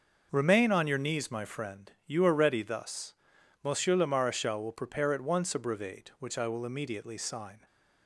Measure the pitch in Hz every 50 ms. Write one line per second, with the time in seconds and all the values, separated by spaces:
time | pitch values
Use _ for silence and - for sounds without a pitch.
0 | _ _ _ _ _ _ - 139 139 165 196 226 240 226 202 175 160 147 143 135
1 | 139 147 160 151 131 - 123 107 104 - - - 110 101 98 98 98 - - _
2 | _ - 139 165 185 180 160 147 151 147 131 113 104 101 113 110 - - - -
3 | - - _ _ _ _ _ _ _ _ _ _ - 143 143 - - 185 180 185
4 | 170 143 139 131 127 123 110 - - 120 107 107 107 113 - - 131 120 - 147
5 | 147 143 147 135 127 139 175 180 180 - - 135 117 120 110 101 104 95 101 -
6 | _ - - _ 131 120 - 131 117 113 113 117 120 120 127 143 147 123 113 101
7 | - 117 113 101 - - - 117 107 98 101 110 _ _ _ _ _ _ _ _
8 | _